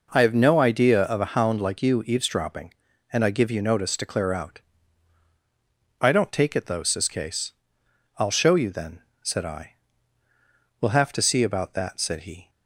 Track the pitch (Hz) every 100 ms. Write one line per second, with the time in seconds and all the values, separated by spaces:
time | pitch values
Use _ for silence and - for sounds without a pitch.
0 | _ 139 117 117 131 165 127 113 123 107
1 | 98 110 98 127 110 110 95 98 131 123
2 | 107 120 - 90 78 76 85 _ _ _
3 | _ 120 107 104 113 110 104 110 92 -
4 | - 110 95 92 78 - _ _ _ _
5 | _ _ _ _ _ _ _ _ _ _
6 | 127 180 190 - 147 143 - 87 - -
7 | - - 78 - - _ _ _ _ _
8 | _ - 104 - 160 180 110 85 82 82
9 | _ _ - - 85 76 - _ _ _
10 | _ _ _ _ _ _ _ _ 110 139
11 | 139 - - 131 110 98 90 - 92 -
12 | - 80 90 85 - _